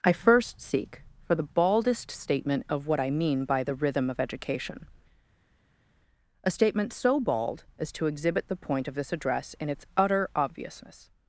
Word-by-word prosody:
I 180 Hz, -, +7 dB
first 230 Hz, +7 st, +5 dB
seek -, -, -4 dB, 0.2 s
for 170 Hz, -, +4 dB
the 160 Hz, -, -2 dB
baldest 205 Hz, +10 st, +2 dB
statement 140 Hz, 0 st, -2 dB
of 145 Hz, 0 st, -3 dB
what 155 Hz, -2 st, +2 dB
I 135 Hz, 0 st, 0 dB
mean 145 Hz, -3 st, +1 dB
by 135 Hz, -1 st, +1 dB
the 140 Hz, +1 st, -3 dB
Rhythm 140 Hz, -1 st, 0 dB
of 130 Hz, -, -7 dB
Education, -, -, -4 dB, 1.5 s
a 185 Hz, -, +2 dB
statement 210 Hz, +2 st, +2 dB
so 255 Hz, +3 st, +3 dB
bald 115 Hz, -, -1 dB
as 155 Hz, -, -5 dB
to 160 Hz, -, -2 dB
exhibit 155 Hz, +3 st, -1 dB
the 190 Hz, -, -3 dB
point 140 Hz, -6 st, -3 dB
of 140 Hz, -, -7 dB
this 145 Hz, +1 st, -5 dB
address 170 Hz, -, -2 dB
in 155 Hz, -, -4 dB
its 145 Hz, -1 st, -5 dB
utter 195 Hz, 0 st, +4 dB
obviousness. 145 Hz, -3 st, -5 dB
155 Hz, 170 wpm, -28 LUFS, 140-190 Hz, 1.5 s, I